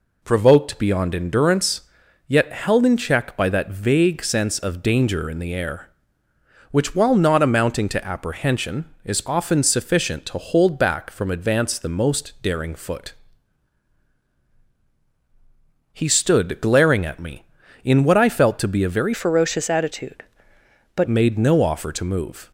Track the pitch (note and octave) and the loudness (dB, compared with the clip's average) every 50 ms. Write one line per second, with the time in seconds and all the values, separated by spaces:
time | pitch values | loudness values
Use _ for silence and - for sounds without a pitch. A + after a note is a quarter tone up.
0 | _ _ _ _ _ - A#2+ G#2+ G#2 B2 C#3+ C#3+ C#3+ - - - G#2+ G2+ G2 F#2 | _ _ _ _ _ 0 0 4 8 8 8 8 6 0 -6 -2 0 0 0 0
1 | F#2 F2 F2 F2 F2 F2 - A#2 C#3+ E3+ F#3 F#3+ - - - - _ _ _ _ | 0 -2 -2 -4 -4 -2 0 2 2 2 2 0 0 -4 -6 -8 _ _ _ _
2 | _ _ _ _ _ - C3 D3+ - - - - - G3 G#3+ B3 A#3+ B3+ A#3+ A#3 | _ _ _ _ _ 0 0 0 0 0 -6 -8 -2 2 2 4 4 4 2 0
3 | - - C#3+ A#2+ - - - - G2 F#2+ G2 F#2+ - - F#2+ F#2+ G2+ A#2+ C3+ D#3+ | 0 0 0 -2 -2 -6 -4 -2 -2 0 0 -2 -2 -4 -10 -4 0 0 2 4
4 | E3+ F#3 E3 - - - - A2 G#2 G#2 - - - G2 F2 F2+ - A2 A2+ B2+ | 2 2 0 -4 -6 -4 -2 -2 -2 -2 -4 -4 -6 -6 -6 -4 -2 0 0 2
5 | C3 A2 G2 D#2+ D#2 D#2 D#2+ E2 F2 F2 F2 F2+ F2 D#2 C#2+ - - _ _ _ | 0 0 -2 -4 -6 -6 -8 -8 -8 -6 -6 -6 -6 -8 -10 -12 -16 _ _ _
6 | _ _ _ _ _ _ _ _ _ _ _ _ _ _ - C#3+ C#3 - - F3 | _ _ _ _ _ _ _ _ _ _ _ _ _ _ -2 -2 -2 0 0 0
7 | G#3+ B3 C4 G3+ E3 D#3 D#3 D#3 D3+ C3 A2+ A2+ A#2 A#2 - - G#2 G2 - A2 | 2 4 4 4 4 4 4 4 4 4 2 2 2 0 0 -2 -4 -2 -4 -6
8 | - F#2+ F2+ - - E2 E2 - - C#3 B2+ - - - E2+ C#3 E3 - - _ | -6 -6 -10 -8 -8 -10 -8 -4 -2 -2 -2 -2 -4 -8 -8 -10 -10 -12 -18 _
9 | _ - G#2 - - - C#3+ E3+ - - E3+ D3 C3+ - - B2 - - F3 E3+ | _ -6 -6 -6 -4 -4 -4 -4 -2 0 0 2 2 0 0 -2 -2 0 0 0
10 | - - - D2 - - - F2+ - - - E3 F3+ F#3+ D3+ C3+ B2+ F#2+ D2+ D#2 | 0 -2 -8 -10 -12 -10 -10 -10 -6 0 2 2 2 2 2 0 -2 -2 -2 -4
11 | - - - - G#2 F#2+ F2+ E2+ F#2 A2 A2 A2+ A#2 A2+ - - - E2+ E2+ F2+ | -10 -16 -8 -6 -4 -4 -4 -4 -2 -2 0 0 -2 -2 -6 -8 -6 -6 -2 0
12 | A2+ C#3+ C#3+ - - - - - - G2 E2+ E2 D#2+ E2 D#2 - - - E2+ - | 0 0 0 -2 -8 -10 -20 -6 -6 -4 -4 -4 -6 -10 -10 -12 -10 -10 -10 -10
13 | - - - - - - _ _ _ _ _ _ _ _ _ _ _ _ _ _ | -10 -18 -20 -20 -20 -20 _ _ _ _ _ _ _ _ _ _ _ _ _ _
14 | _ _ _ _ _ _ _ _ _ _ _ _ _ _ _ _ _ _ _ _ | _ _ _ _ _ _ _ _ _ _ _ _ _ _ _ _ _ _ _ _
15 | _ _ _ _ _ _ _ _ _ _ _ _ _ _ _ _ _ _ _ - | _ _ _ _ _ _ _ _ _ _ _ _ _ _ _ _ _ _ _ -6
16 | D#3+ D3+ - - - - F3 A#2+ F2+ F2 F2 - - A2 A#2 C#3 D#3+ D#3+ C#3 G2+ | -2 0 0 0 4 4 4 4 4 0 -6 -4 0 4 4 6 6 4 2 0
17 | F2+ D#2 C2+ - E2+ E2 C2+ - _ _ _ _ _ _ - - _ B2+ C3 C#3 | -2 -6 -8 -10 -14 -14 -14 -16 _ _ _ _ _ _ -20 -8 _ 2 4 4
18 | C#3 D3 F3+ G#3 A#3 A#3 - - C#3+ A2 - - - G2+ F#2+ G2 F#2+ F2+ F2 G#2+ | 4 4 4 4 4 2 4 2 2 2 2 0 -4 -2 0 0 0 0 0 -2
19 | C3+ G#3+ A#3 - - F3 D#3+ E3 E3 E3 - D#3+ D3+ - E3 D#3+ D#3+ D3+ - - | -2 -2 -4 -2 -2 0 2 2 0 0 -2 -6 -4 -2 -2 -2 -2 -4 -6 -10
20 | - - - - - _ _ _ _ _ _ _ _ _ _ _ _ _ _ - | -14 -14 -14 -20 -20 _ _ _ _ _ _ _ _ _ _ _ _ _ _ -2
21 | F3+ - A2+ A2+ A#2 A#2 A2 G#2+ A2 C3+ E3 D#3+ A2+ E2 D#2 - - D#2 D2+ - | 0 2 2 2 2 2 2 2 2 2 4 4 2 0 -2 -4 -8 -10 -8 -6
22 | F2 F2+ F#2+ F2+ D2+ - - - - _ | -6 -4 -4 -4 -6 -6 -10 -18 -20 _